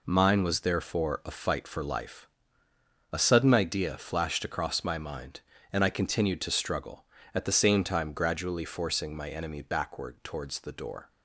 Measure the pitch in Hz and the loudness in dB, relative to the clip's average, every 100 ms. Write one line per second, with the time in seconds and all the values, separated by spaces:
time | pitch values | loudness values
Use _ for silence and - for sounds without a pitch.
0 | - 90 95 101 90 82 90 85 - 85 | 2 4 6 4 2 0 0 0 0 0
1 | 78 71 - - - 71 - - 71 60 | 0 -2 -6 -4 -2 -2 -4 -6 -2 -4
2 | 57 - - _ _ _ _ _ _ _ | -6 -16 -20 _ _ _ _ _ _ _
3 | _ 90 - 120 131 123 87 98 87 67 | _ -2 6 6 8 6 4 -2 -2 -6
4 | - 87 85 - - - 82 - 90 80 | -4 -2 0 -2 -4 -4 -2 -2 -2 -4
5 | 76 69 67 - _ - _ 98 95 - | -6 -8 -10 -16 _ -20 _ 2 2 2
6 | 98 - 104 85 - - - 78 - - | 0 2 2 0 -2 -2 -2 -4 -4 -16
7 | _ - - 95 - - 104 101 92 90 | _ -20 -6 -4 0 4 6 4 4 0
8 | 78 73 82 82 90 85 - - 82 - | -2 0 0 0 -2 -4 -6 -4 -2 -2
9 | 78 76 76 76 80 73 69 80 71 - | -4 -6 -8 -6 -6 -8 -4 -4 -4 -6
10 | 65 62 - 78 71 - - - 60 50 | -10 -10 -8 -8 -6 -8 -10 -8 -8 -8
11 | - _ | -14 _